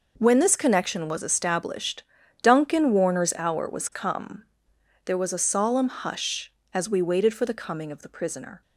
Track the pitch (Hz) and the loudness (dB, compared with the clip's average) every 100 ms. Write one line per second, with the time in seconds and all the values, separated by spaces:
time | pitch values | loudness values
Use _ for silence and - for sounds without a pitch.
0 | _ _ 226 247 370 - 294 185 - 190 | _ _ 4 6 4 4 4 2 0 -6
1 | 156 165 - - 180 170 - - - - | -6 -6 -4 -2 0 -2 -4 -8 -8 -10
2 | _ _ _ _ 226 262 294 320 302 202 | _ _ _ _ 6 6 6 2 4 4
3 | 185 180 175 - 165 156 - - - - | 4 2 -2 -2 -4 -2 -6 -6 -10 -6
4 | 190 - - - _ _ _ _ _ _ | -4 -4 -8 -16 _ _ _ _ _ _
5 | - 185 185 185 - 196 214 254 254 - | -4 -2 -2 -2 -2 0 0 0 0 -4
6 | 160 - - - - _ _ 185 185 196 | -8 -6 -6 -8 -12 _ _ -6 -2 -2
7 | 175 180 220 220 240 226 - 160 156 147 | 0 2 2 2 -4 -4 -8 -8 -8 -12
8 | - - 165 131 139 - _ | -16 -8 -8 -6 -14 -18 _